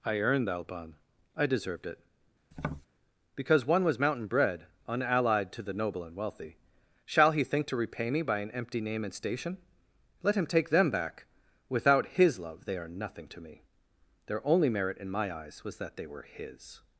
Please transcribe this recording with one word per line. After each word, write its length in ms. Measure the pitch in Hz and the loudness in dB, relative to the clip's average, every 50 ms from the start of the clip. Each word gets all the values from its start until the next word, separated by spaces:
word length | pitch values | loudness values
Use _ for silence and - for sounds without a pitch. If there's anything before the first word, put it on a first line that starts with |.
| _ | _
I 140 | 120 107 | 0 0
earned 320 | 104 104 117 135 139 120 98 | 2 2 2 2 2 2 0
alban; 460 | 90 90 85 - 92 85 82 80 78 _ _ _ _ _ _ _ _ | -2 -4 -6 -8 -10 -10 -10 -12 -16 _ _ _ _ _ _ _ _
I 100 | - 147 | -2 0
deserved 400 | 131 131 110 - 95 87 82 - | 2 2 0 0 -4 -6 -6 -6
it. 140 | 87 - - _ _ _ _ _ _ _ _ _ _ - - - - - - _ _ _ _ _ _ _ _ _ _ _ | -10 -10 -10 _ _ _ _ _ _ _ _ _ _ -12 -8 -6 -6 -6 -8 _ _ _ _ _ _ _ _ _ _ _
Because 300 | - 135 - 160 147 113 | -10 2 4 4 4 6
one 180 | 123 165 190 185 | 4 2 4 4
was 140 | 170 127 | 2 2
mountain 300 | 107 139 151 147 123 110 | 2 0 0 0 -2 -4
bred, 400 | 98 113 131 139 104 90 82 - - _ _ _ | 0 2 2 4 2 0 -4 -12 -18 _ _ _
unallied 640 | - 117 123 127 123 123 127 123 113 107 104 98 92 - | -6 -4 -4 0 2 2 4 4 4 4 2 2 -2 -6
to 100 | - 101 | -8 -6
the 100 | 101 92 | -4 -2
noble 300 | 101 110 107 90 92 87 | 0 -2 -2 -2 -4 -8
and 120 | 82 85 | -8 -6
wealthy, 420 | 92 107 101 - - - - - _ _ _ _ _ _ _ _ _ _ | -6 -6 -6 -6 -8 -14 -14 -14 _ _ _ _ _ _ _ _ _ _
shall 260 | - - 160 151 156 | 0 6 6 6 6
he 120 | 151 156 127 | 6 2 0
think 220 | - - 147 147 | 0 0 -2 0
to 80 | - 135 | -2 -2
repay 360 | 120 117 107 - - 117 117 | -2 -2 -4 -4 -4 -4 -2
me 100 | 135 160 | -2 -2
by 180 | 160 123 107 104 | 0 -2 -2 -2
an 120 | 104 107 | -4 -6
empty 300 | - 127 120 120 - 117 | -6 -8 -8 -4 -4 -4
name 220 | 107 107 110 110 110 | -2 -2 -4 -4 -4
and 100 | 98 - | -6 -6
station? 440 | - - 101 110 127 - 170 185 - - _ _ _ _ _ _ _ _ _ _ _ | -6 -4 -4 -4 -4 -4 -8 -8 -8 -14 _ _ _ _ _ _ _ _ _ _ _
Let 140 | - - 208 | -2 0 2
him 100 | 208 170 | 2 0
take 240 | - - 165 151 - | 2 2 2 2 4
them 220 | 151 175 196 147 | 4 4 4 4
back; 340 | 101 92 82 80 - - - _ _ _ _ _ _ _ _ | 2 0 -4 -4 -8 -14 -20 _ _ _ _ _ _ _ _
without 380 | _ 131 117 - 139 139 135 - | _ -4 2 6 6 6 6 4
his 340 | - - - 180 170 127 92 | 0 4 6 6 6 6 0
love 260 | 85 80 80 - - | -8 -10 -10 -10 -6
they 120 | - 95 | -6 -4
are 100 | 90 85 | -4 -4
nothing 400 | 82 85 95 107 101 - 85 80 78 | -8 -6 -6 -8 -8 -8 -12 -14 -14
to 120 | - 87 | -14 -14
me. 220 | 85 78 76 - _ _ _ _ _ _ _ _ _ _ _ _ _ | -14 -14 -16 -18 _ _ _ _ _ _ _ _ _ _ _ _ _
Their 180 | - 107 107 - | -6 -6 -4 2
only 240 | 139 160 185 165 127 | 2 4 4 4 2
merit 300 | 110 101 95 95 95 - | 2 0 -2 -2 -4 -6
in 100 | 98 98 | -8 -6
my 240 | 95 107 104 95 85 | -4 -2 -2 -2 -4
eyes 300 | 80 78 76 - - - | -8 -10 -12 -16 -12 -12
was 140 | 107 - | -12 -8
that 200 | - 98 82 _ | -8 -10 -10 _
they 80 | - 85 | -10 -10
were 180 | 73 73 71 - | -10 -10 -14 -14
his." 580 | - - - 76 69 - - - - - - _ _ _ | -14 -12 -12 -12 -12 -12 -16 -18 -20 -20 -20 _ _ _